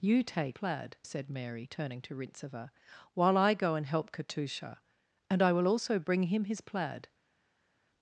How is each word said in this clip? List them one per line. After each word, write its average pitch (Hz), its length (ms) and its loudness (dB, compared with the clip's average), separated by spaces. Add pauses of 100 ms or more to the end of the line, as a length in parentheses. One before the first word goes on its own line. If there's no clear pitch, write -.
You 226 200 4
take 147 340 -4
plaid," 139 540 -6
said 139 240 -8
Mary, 123 380 -8
turning 127 360 -6
to - 120 -12
Rintzeva, 131 560 -10 (420)
"while 185 240 6
I 196 160 6
go 180 220 2
and 151 100 -2
help 156 260 -2
Katusha, 135 680 -6 (500)
and 190 140 4
I 180 100 8
will 180 140 4
also 214 320 2
bring 180 260 2
him 202 200 0
his 208 180 -6
plaid." 156 460 -6 (920)